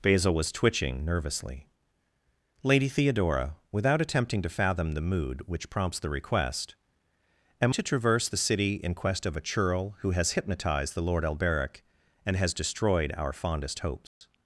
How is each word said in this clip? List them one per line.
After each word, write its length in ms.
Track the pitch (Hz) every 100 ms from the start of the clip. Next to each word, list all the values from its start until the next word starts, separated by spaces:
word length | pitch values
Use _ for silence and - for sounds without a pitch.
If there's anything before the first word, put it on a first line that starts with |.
Basil 320 | 101 98 92
was 180 | 80 78
twitching 540 | - 117 - 69 65
nervously. 600 | 78 85 76 - - 67 - _ _ _ _ _ _ _ _ _
"Lady 260 | 131 139 135
Theodora, 680 | - 143 113 85 67 65 76 _
without 300 | 101 120 156
attempting 400 | 160 143 117 107
to 80 | 87
fathom 440 | - 95 92 80
the 140 | 76 82
mood 340 | 95 67 65 -
which 220 | 85 -
prompts 300 | 104 92 -
the 100 | 78
request, 680 | 69 - 110 64 - - - _ _ _ _ _ _ _ _
am 140 | 120
to 120 | 123
traverse 460 | - 139 113 113 -
the 80 | 98
city 400 | - 104 101 101
in 180 | 87
quest 320 | 87 98 95 95
of 100 | 78
a 40 |
churl 560 | - - 92 90 98 104
who 120 | 98
has 200 | 90 85
hypnotized 600 | - - 87 87 73 69
the 80 | -
Lord 220 | 85 85
Alberic 600 | 78 76 90 78 67 - _ _ _ _
and 120 | - 92
has 180 | 90
destroyed 580 | - 80 - 107 90 73 -
our 160 | 71
fondest 480 | - 87 78 69 -
hopes?" 480 | 82 - - _ - _